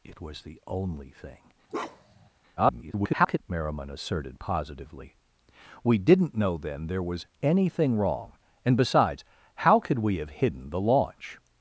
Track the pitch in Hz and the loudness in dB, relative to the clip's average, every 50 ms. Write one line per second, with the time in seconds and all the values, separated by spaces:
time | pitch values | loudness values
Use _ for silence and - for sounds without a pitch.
0 | _ - 90 - 85 76 76 - - 78 78 - _ - - 92 95 92 82 73 | _ -18 -16 -14 -12 -12 -12 -12 -14 -16 -18 -16 _ -6 -6 -4 -4 -4 -6 -8
1 | 69 67 67 - - 71 65 - _ - _ _ _ _ - - - - - - | -12 -16 -18 -18 -18 -18 -18 -20 _ -20 _ _ _ _ -8 -8 -8 -8 -14 -20
2 | _ _ _ - - _ _ _ _ _ _ - 101 123 - 117 - 78 82 104 | _ _ _ -20 -20 _ _ _ _ _ _ 2 2 2 2 0 -12 -8 -4 -2
3 | 101 - - - - - - 160 _ - 90 82 78 76 76 73 69 69 69 69 | -2 -2 2 0 2 0 0 -8 _ -4 -4 -4 -2 -4 -6 -6 -8 -10 -10 -12
4 | - - 98 82 69 65 64 - - - 92 82 76 76 73 67 80 73 76 69 | -6 -4 -4 -4 -4 -6 -12 -10 -6 -4 -2 -2 -4 -6 -10 -14 -14 -16 -14 -16
5 | 65 67 _ _ _ _ _ _ _ _ _ - - - - - _ 120 120 101 | -16 -18 _ _ _ _ _ _ _ _ _ -20 -20 -20 -20 -4 _ 2 2 4
6 | 92 123 185 185 180 143 - 110 107 95 85 82 78 78 71 73 80 82 92 95 | 6 6 6 6 6 0 0 0 0 0 0 -2 -6 -8 -6 -6 -6 -4 -4 -4
7 | 90 87 87 87 - _ _ _ - 143 170 190 190 165 - - 160 135 117 104 | -2 -4 -4 -6 -8 _ _ _ 0 2 2 4 2 0 0 0 0 2 2 2
8 | 101 90 73 58 55 - - _ _ _ _ _ _ 123 131 117 127 - - 156 | 2 0 0 -2 -6 -14 -18 _ _ _ _ _ _ 2 4 4 4 4 4 4
9 | 120 85 73 - - _ _ _ _ _ _ - - 165 202 226 - - 151 120 | 4 4 -2 -8 -14 _ _ _ _ _ _ 2 4 6 6 6 4 0 -2 0
10 | 107 107 98 82 76 76 - - 139 117 - 64 65 69 71 92 98 110 127 139 | 2 0 0 0 -2 -6 -2 0 0 0 0 -4 -12 -6 -4 -2 2 4 4 4
11 | - - - _ - - - - _ _ _ _ | 2 0 -6 _ -18 -18 -18 -20 _ _ _ _